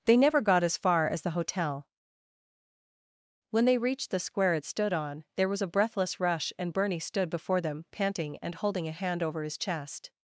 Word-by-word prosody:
They 230 0 +8
never 290 +3 +6
got 185 -5 +5
as 170 -1 +2
far 170 -4 +3
as 165 - -2
the 175 - -2
hotel. 160 -4 -2 1.6
When 230 +1 +3
they 250 0 +6
reached 255 +3 -1
the 185 - 0
square 185 0 +1
it 155 -3 -2
stood 210 +4 -1
on, 150 -2 -3
there 190 0 +3
was 200 +1 -2
a 195 - 0
breathless 200 0 +1
rush 175 -4 0
and 175 -2 -4
Bernie 195 -3 +1
stood 180 +3 -2
before 180 +2 0
them, 155 -1 -5
panting 185 -7 -2
and 170 - -7
holding 185 -3 -2
a - - -5
hand 175 +1 -3
over 160 -1 -2
his 150 0 -5
chest. 155 -7 -5
180 Hz, 200 wpm, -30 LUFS, 160-200 Hz, 1.6 s, They